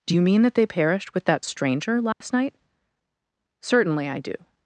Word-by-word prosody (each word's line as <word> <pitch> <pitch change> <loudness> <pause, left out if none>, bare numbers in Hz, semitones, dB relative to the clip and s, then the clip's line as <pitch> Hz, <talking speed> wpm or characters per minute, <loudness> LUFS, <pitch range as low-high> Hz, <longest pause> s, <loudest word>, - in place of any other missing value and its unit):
"Do 170 - +1
you 170 - +4
mean 195 +5 +5
that 245 -1 +3
they 225 -1 +4
perished 180 0 -1
with 185 - -4
that 165 -5 +2
stranger 145 - -2
last 225 +2 -5
night?" 255 +2 0 1.1
"Certainly, 160 -12 +1
I 135 - -6
do. - - -8
185 Hz, 180 wpm, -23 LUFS, 160-230 Hz, 1.1 s, mean